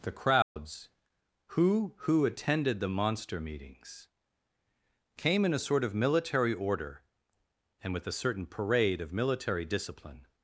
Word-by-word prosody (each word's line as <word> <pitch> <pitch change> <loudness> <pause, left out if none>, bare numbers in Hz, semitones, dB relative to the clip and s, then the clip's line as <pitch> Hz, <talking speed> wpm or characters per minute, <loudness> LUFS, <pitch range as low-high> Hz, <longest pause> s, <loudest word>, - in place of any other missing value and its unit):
The - - -8
crowds 75 +1 +1 0.6
who 195 +4 +2
who 155 -2 +2
attended 140 -9 0
the 100 - -1
monster 105 -2 -2
meetings 70 -4 -13 1.1
came 190 +6 +3
in 180 - +3
a 140 - 0
sort 140 -2 +1
of 110 -4 -2
military 130 0 +2
order 100 -1 -4 0.8
and 95 -1 -4
with 90 - -6
a - - -3
certain 110 -8 -2
parade 100 -1 +1
of 85 - -9
military 120 -6 -1
discipline. - - -7
110 Hz, 130 wpm, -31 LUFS, 95-145 Hz, 1.1 s, came